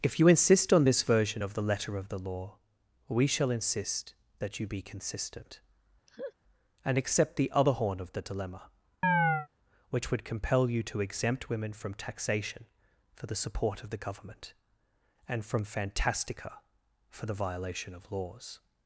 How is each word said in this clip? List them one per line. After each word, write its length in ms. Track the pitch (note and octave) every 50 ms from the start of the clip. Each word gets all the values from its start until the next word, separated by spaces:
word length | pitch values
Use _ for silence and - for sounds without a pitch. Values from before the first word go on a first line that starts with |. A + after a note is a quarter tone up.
| -
If 160 | C3+ - -
you 80 | D#3+
insist 460 | F3 F3 D#3+ - - F#3+ F#3 - - G3
on 120 | E3+ C#3+
this 180 | C3 B2+ -
version 420 | - - A#2 A2 G#2+ G#2 - A2
of 120 | G2+ F#2+ G2+
the 80 | A2
letter 340 | G#2 G#2+ G#2 G2+ - - G2+
of 120 | G2 F#2+ -
the 120 | G#2+ G2
law, 380 | F#2 F#2+ F#2 F#2 F#2 G#2 - _ _ _ _ _ _ _ _ _ _ -
we 180 | A2+ A2+ C3
shall 240 | C#3+ - - C#3+ B2+
insist 640 | B2 A2+ - - - A2 F#2+ - - - - - - _ _ _ _ _
that 220 | - F#2+ - -
you 80 | A#2 G2+
be 120 | G#2+ G2
consistent, 800 | - - - G2 - - - - - - - - - _ - - _ _ _ _ _ _ _ _ _ _ - - B4+ B4 _ _ _ _ _ _ _ _ _ _ _
and 140 | C#3 C3 C3+
accept 380 | C3 - - - D#3 - -
the 140 | - C#3 -
other 200 | - C#3+ C3+ C#3+
horn 300 | B2+ - A#2+ G2+ F#2+ F#2
of 120 | F#2 F2+
the 100 | - G2+
dilemma, 500 | - - G2+ F#2+ F#2+ F#2 F2+ F#2 - - _ _ _ _ _ _ - A5 A5 G#5+ G5+ G5 G5 F#5+ F#5 _ _ _ _ _ _ _ _ _
which 220 | - B2 - -
would 120 | C3 A#2 -
compel 460 | - B2 G#2+ - - C3 B2+ C3 B2
you 140 | A#2+ A#2 G#2+
to 160 | - - G#2+
exempt 500 | G2+ G2 - - - C#3+ C3+ C3 - -
women 240 | A#2+ A2 A2 G#2+ G#2
from 220 | - - G2+ G2+
taxation 680 | - - - - - - - G#2+ G#2+ G2 - - - - _ _ _ _ _ _ _ _ _ _
for 100 | - -
the 160 | A2 G#2+ -
support 400 | - G#2+ - - - G#2+ G2+ -
of 80 | - G#2
the 80 | A2
government, 560 | G#2 - G2 G2 - - F#2 - _ - - - _ _ _ _ _ _ _ _ _ _ _ _ _ _
and 160 | - B2+ A2+ G#2
from 200 | - - A#2 G#2
fantastica 960 | - - G#2+ G2+ G2+ - - - B2 A#2+ - - - - - - - - - _ _ _ _ _ _ _ _ _ _
for 160 | - - -
the 140 | G#2+ G#2 G2
violation 560 | G2+ F#2 F2+ F2+ F#2 F#2 F2+ - - G2+ F2+
of 160 | F2 - -
laws. 480 | G#2 G2 F#2 F2 - A#2+ - - - - _ _ _ _ _